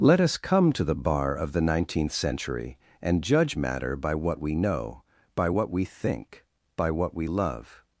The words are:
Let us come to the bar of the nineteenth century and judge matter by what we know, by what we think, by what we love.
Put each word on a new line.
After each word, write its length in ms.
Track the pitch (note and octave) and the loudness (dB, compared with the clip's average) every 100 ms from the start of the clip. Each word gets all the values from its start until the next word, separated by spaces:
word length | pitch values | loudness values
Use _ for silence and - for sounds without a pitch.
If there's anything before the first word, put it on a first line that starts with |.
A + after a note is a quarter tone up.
Let 160 | C3+ F3 | 6 6
us 180 | F3 - | 4 0
come 360 | - F#3+ E3+ | 0 4 4
to 100 | C3 | 4
the 120 | D#2 | 0
bar 400 | D2 D#2+ D2 C#2 | 0 0 0 0
of 160 | C#2+ D#2+ | -2 -2
the 100 | E2+ | 0
nineteenth 500 | D#2+ D#2+ F2 D#2+ D2+ | 2 2 0 -2 -2
century 680 | - D#2+ B1+ - A#1+ A#1+ - _ _ | -2 -4 -4 -6 -6 -8 -12 _ _
and 200 | F2 F2 | -2 0
judge 320 | F2 D3+ D#3+ | 2 2 2
matter 400 | D#2 C2 C2 B1+ | 0 -2 -2 -4
by 200 | C#2 D2+ | -4 -2
what 260 | D#2 E2 D2+ | -2 -2 -2
we 140 | D2+ | -2
know, 480 | D#2 G2+ D2+ A1+ A#1+ _ _ _ | 0 0 -2 -6 -12 _ _ _
by 160 | - F2 | -2 0
what 220 | F#2+ A2+ | 0 -2
we 120 | F2+ | -2
think, 640 | F#2 - - A1+ - - _ _ _ - | -4 -4 -4 -4 -10 -20 _ _ _ -2
by 120 | E2 | 0
what 260 | D#2+ F2 | 0 -2
we 120 | E2 | -2
love. 580 | D#2+ F#2 F2+ A#1 - - _ _ | -2 0 -2 -4 -14 -20 _ _